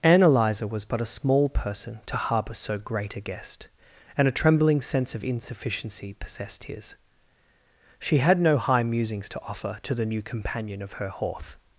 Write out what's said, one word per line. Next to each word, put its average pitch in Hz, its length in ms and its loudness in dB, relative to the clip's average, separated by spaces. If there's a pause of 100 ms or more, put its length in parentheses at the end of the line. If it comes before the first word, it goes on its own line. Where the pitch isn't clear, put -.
Ann 175 200 8
Eliza 113 440 4
was 107 160 -2
but - 160 -2
a 117 60 -2
small 139 420 4
person 110 600 -4
to - 80 -6
harbour 110 400 -2
so 104 240 0
great 104 360 -6
a - 40 -6
guest, - 500 -10 (480)
and 139 100 4
a 131 40 4
trembling 156 500 4
sense 131 320 0
of 107 100 -6
insufficiency 113 880 -6
possessed - 520 -8
his. - 320 -10 (1040)
She - 180 0
had 170 220 4
no 156 180 4
high 120 260 2
musings 113 460 -2
to - 120 -8
offer 101 420 -8
to 131 100 -4
the 117 120 -2
new 110 160 -2
companion 107 600 -6
of 95 120 -10
her 98 160 -6
hearth. - 480 -6 (200)